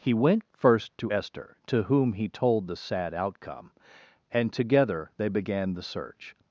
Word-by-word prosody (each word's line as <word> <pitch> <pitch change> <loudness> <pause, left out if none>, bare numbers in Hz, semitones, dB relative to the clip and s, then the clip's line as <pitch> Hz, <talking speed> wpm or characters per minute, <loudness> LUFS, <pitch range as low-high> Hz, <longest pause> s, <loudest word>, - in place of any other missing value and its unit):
He 125 -3 +2
went 155 - +5
first 115 -2 +3
to 115 -3 -4
Esther, 100 -2 -5
to - - +1
whom 135 -3 +3
he 105 +1 -4
told 115 -6 +1
the 85 - -7
sad 85 -2 -5
outcome, 95 +1 -7 0.6
and 120 -2 +1
together 125 - +2
they 105 - -1
began 100 -2 -2
the 90 - -8
search. - - -10
110 Hz, 165 wpm, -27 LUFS, 95-120 Hz, 0.6 s, went